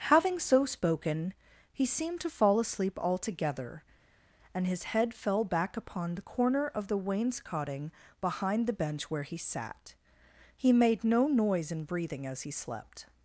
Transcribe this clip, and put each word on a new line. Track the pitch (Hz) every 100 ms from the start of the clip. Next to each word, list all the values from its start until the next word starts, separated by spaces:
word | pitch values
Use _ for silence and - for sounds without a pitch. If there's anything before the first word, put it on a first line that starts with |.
Having | - 311 370 359
so | - 262
spoken, | 269 - 170 160 160 156 170 - - - _
he | -
seemed | 262 - 320 349
to | 339
fall | - 208 208
asleep | 233 - 190 -
altogether, | 180 185 - 175 156 135 120 151 _ _ _ _ _ _ -
and | - 185
his | 180
head | - 220 233
fell | - 214 196
back | 214 165 185 -
upon | - 185 170
the | 175
corner | - - 247 277 294
of | - 196
the | 202
wainscoting | 190 196 240 247 - 160 143 139 151 - - _
behind | 185 - 190 214 240
the | 208
bench | 151 151 -
where | 156
he | 139 165
sat. | - - 110 - - - _ _ - - - _
He | 254
made | 240 233 226
no | 226 233 285
noise | 262 214 185 156
in | 160
breathing | 151 175 165 139
as | 135 131
he | 151
slept. | - - 113 - - - _